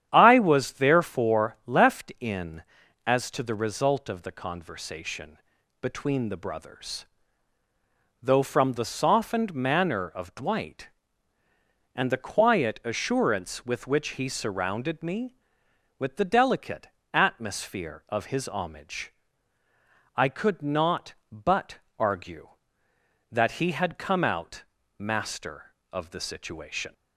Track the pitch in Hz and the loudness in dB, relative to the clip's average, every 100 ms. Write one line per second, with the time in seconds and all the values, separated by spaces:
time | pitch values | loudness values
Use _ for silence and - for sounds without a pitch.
0 | _ 151 214 254 185 139 123 - 135 170 | _ 8 10 8 6 4 2 0 6 6
1 | 165 - 113 110 107 - - 139 254 - | 4 0 2 2 0 -4 -2 4 4 4
2 | - - 120 98 85 80 - _ _ _ | -16 -10 -6 -4 -6 -10 -18 _ _ _
3 | - 123 - - 120 104 110 98 139 139 | 0 0 0 -8 -6 -2 -4 0 0 0
4 | - 92 92 - 92 87 85 82 - 82 | -6 -10 -10 -10 -10 -10 -12 -14 -12 -12
5 | 82 - 78 76 _ _ _ _ 127 - | -10 -12 -14 -20 _ _ _ _ -8 -4
6 | 147 139 113 92 92 78 - - - - | -2 -2 -2 -6 -8 -8 -12 -18 -14 -14
7 | - _ _ _ _ _ _ _ _ _ | -14 _ _ _ _ _ _ _ _ _
8 | _ _ 117 135 135 151 135 120 113 - | _ _ 4 4 4 2 2 0 -6 0
9 | 156 214 220 226 220 147 131 156 185 107 | 2 2 2 -2 -2 -2 0 2 0 -2
10 | 90 - 85 - 156 190 82 - - _ | -4 -8 -10 -8 -6 -4 -6 -14 -20 _
11 | _ _ _ _ _ _ _ _ _ - | _ _ _ _ _ _ _ _ _ -4
12 | 127 127 - - 226 214 117 - 120 110 | -2 -2 -2 2 4 4 0 -2 -6 -6
13 | - 254 175 101 90 - 120 120 - 147 | -2 0 2 0 -4 -10 -4 -4 0 -2
14 | - - 131 - 117 95 92 107 139 160 | -2 -6 -6 -4 -4 -2 -2 -2 -6 -6
15 | 165 202 254 _ _ _ _ _ _ _ | -6 -6 -8 _ _ _ _ _ _ _
16 | 131 - 185 233 262 190 - 82 - _ | -6 -2 2 4 4 2 -4 -12 -12 _
17 | _ 151 185 - 110 - - 104 82 76 | _ 4 4 2 -8 -8 -8 -8 -8 -10
18 | _ 107 - 135 - 101 85 76 73 - | _ -4 -2 -4 -4 -4 -6 -8 -14 -12
19 | - _ _ _ _ _ _ _ _ _ | -12 _ _ _ _ _ _ _ _ _
20 | _ - 135 - 214 175 147 151 160 165 | _ 0 0 2 -2 0 -2 2 2 0
21 | - - _ 107 160 190 - - _ - | -6 -20 _ -4 0 0 -2 -20 _ -2
22 | 107 95 87 78 71 _ _ _ _ _ | 0 0 -8 -16 -18 _ _ _ _ _
23 | _ _ _ 113 113 - 170 143 180 - | _ _ _ 2 2 2 -4 0 -4 -4
24 | - 185 120 87 82 - _ _ _ _ | -2 0 2 0 -6 -18 _ _ _ _
25 | 104 110 - - - 73 - _ _ 92 | -2 -2 -4 -10 -10 -14 -20 _ _ -8
26 | 87 92 - 82 - 82 76 - - _ | -8 -10 -10 -10 -12 -12 -10 -10 -10 _
27 | _ | _